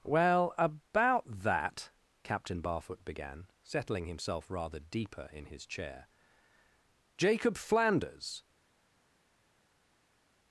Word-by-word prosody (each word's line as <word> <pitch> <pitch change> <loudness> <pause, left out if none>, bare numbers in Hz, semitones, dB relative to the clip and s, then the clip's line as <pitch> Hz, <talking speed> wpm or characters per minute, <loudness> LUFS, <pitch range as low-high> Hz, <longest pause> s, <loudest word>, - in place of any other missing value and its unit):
"Well, 175 +3 +5
about 210 +10 +3
that," 105 -6 -1 0.3
Captain 85 - -4
Barfoot 85 -1 -5
began, 75 +5 -10
settling 85 -2 -3
himself 85 -3 -5
rather 80 -4 -6
deeper 100 +8 -7
in 75 -1 -14
his - - -14
chair. - - -8 1.1
Jacob 220 +6 +4
Flanders 225 - +2
115 Hz, 85 wpm, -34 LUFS, -, 1.1 s, Well